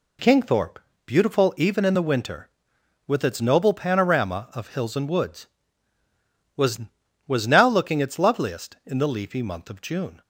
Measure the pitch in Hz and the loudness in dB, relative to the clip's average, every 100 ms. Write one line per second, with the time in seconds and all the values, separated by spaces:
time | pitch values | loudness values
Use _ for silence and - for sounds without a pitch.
0 | _ _ 233 269 - 113 85 - _ _ | _ _ 4 4 2 -2 -2 -10 _ _
1 | - 131 214 - 190 - 180 208 190 190 | 0 0 2 2 2 2 0 2 0 0
2 | 160 135 - 78 - _ _ _ _ _ | 0 -2 -2 -14 -16 _ _ _ _ _
3 | - 139 139 - 120 156 208 202 180 185 | -4 -2 -2 0 2 4 4 0 0 0
4 | 180 156 98 92 123 127 - - 117 139 | 2 2 0 -4 -8 -14 -10 -8 -6 -6
5 | 143 175 117 - - _ _ _ _ _ | -4 -4 -4 -8 -20 _ _ _ _ _
6 | _ _ _ _ _ - 135 113 110 _ | _ _ _ _ _ -2 -2 -2 -14 _
7 | _ _ - 127 110 156 247 208 - 156 | _ _ -6 -4 4 4 6 2 0 -2
8 | 139 - 190 240 120 85 - - - 131 | -2 0 0 2 -6 -6 -14 -20 -8 -4
9 | 147 113 101 131 113 85 - 101 - 170 | -2 -4 -6 -6 -6 -8 -12 -16 -8 -8
10 | 170 85 | -8 -12